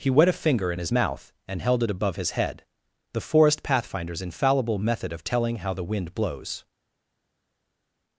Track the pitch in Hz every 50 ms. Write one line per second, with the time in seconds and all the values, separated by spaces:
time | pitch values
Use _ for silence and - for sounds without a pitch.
0 | - 135 131 139 170 185 170 - - 156 135 107 95 90 87 90 87 82 117 123
1 | 110 76 69 - - - _ _ _ - 98 87 80 120 127 120 120 104 98 92
2 | 104 98 90 101 90 - - 123 107 78 - - _ _ _ _ _ _ _ _
3 | _ _ - 120 - - - 156 156 151 147 - - - 139 123 - - - 92
4 | 85 85 85 80 92 90 - - 139 135 139 139 120 113 110 98 104 110 117 -
5 | - 87 82 80 - - 123 123 117 117 117 107 85 98 92 90 90 90 107 101
6 | 90 80 - - 110 87 71 67 - - - - _ _ _ _ _ _ _ _
7 | _ _ _ _ _ _ _ _ _ _ _ _ _ _ _ _ _ _ _ _
8 | _ _ _